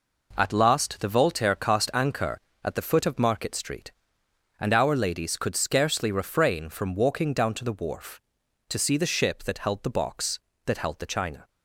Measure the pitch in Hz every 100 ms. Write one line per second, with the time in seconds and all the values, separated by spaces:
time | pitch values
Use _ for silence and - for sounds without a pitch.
0 | _ _ _ - 98 107 113 143 - -
1 | 101 113 160 - 107 98 - 107 - 123
2 | 135 - 82 - _ _ - - - 160
3 | 165 127 117 107 - - - 67 - _
4 | _ _ _ _ _ _ 107 113 139 143
5 | 98 82 82 - - 85 - 135 151 -
6 | 113 98 - - 156 82 80 - 95 92
7 | 127 - 156 127 113 110 120 104 82 69
8 | - - _ _ _ _ _ - - 143
9 | 170 - 110 - - - 104 101 131 101
10 | 69 - - - _ _ - 113 82 -
11 | 85 110 90 71 - _